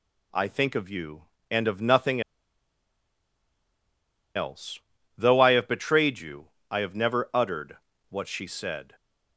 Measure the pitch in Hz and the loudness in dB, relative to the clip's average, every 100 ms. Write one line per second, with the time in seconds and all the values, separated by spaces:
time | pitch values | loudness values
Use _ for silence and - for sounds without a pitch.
0 | _ _ _ - 101 - 135 123 92 98 | _ _ _ -4 -2 0 0 0 -6 -8
1 | 78 78 _ _ _ 113 110 98 117 127 | -8 -12 _ _ _ 0 0 0 4 4
2 | - 127 110 _ _ _ _ _ _ _ | 4 -4 -8 _ _ _ _ _ _ _
3 | _ _ _ _ _ _ _ _ _ _ | _ _ _ _ _ _ _ _ _ _
4 | _ _ _ 101 71 69 - - _ _ | _ _ _ -6 -6 -10 -16 -16 _ _
5 | _ - 117 131 127 123 117 117 - 156 | _ 0 4 6 6 6 2 -6 2 2
6 | 151 104 82 71 78 _ _ 104 98 101 | 2 -2 -14 -14 -18 _ _ -4 -4 0
7 | 117 120 - 127 110 80 73 - _ _ | 0 0 0 -2 0 -4 -10 -18 _ _
8 | _ 98 95 - 92 - 95 76 71 _ | _ -8 -8 -10 -10 -8 -8 -8 -12 _
9 | _ _ _ | _ _ _